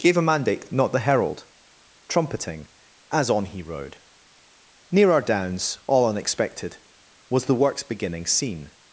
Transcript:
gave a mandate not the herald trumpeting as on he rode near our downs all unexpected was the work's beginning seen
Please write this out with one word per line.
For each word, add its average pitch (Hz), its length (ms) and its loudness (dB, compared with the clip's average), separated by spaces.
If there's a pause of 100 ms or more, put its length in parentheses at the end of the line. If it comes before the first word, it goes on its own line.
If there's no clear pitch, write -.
gave 175 160 4
a 170 60 4
mandate 147 480 0
not 127 220 0
the 127 80 2
herald 110 440 0 (640)
trumpeting 82 600 -4 (420)
as 143 180 0
on 104 180 2
he 87 160 -12
rode 76 340 -10 (960)
near 196 180 6
our 156 100 6
downs 95 580 -2 (100)
all 131 180 4
unexpected - 680 -4 (520)
was 127 180 0
the 135 100 2
work's 135 260 0
beginning 90 420 -6
seen 85 460 -4 (220)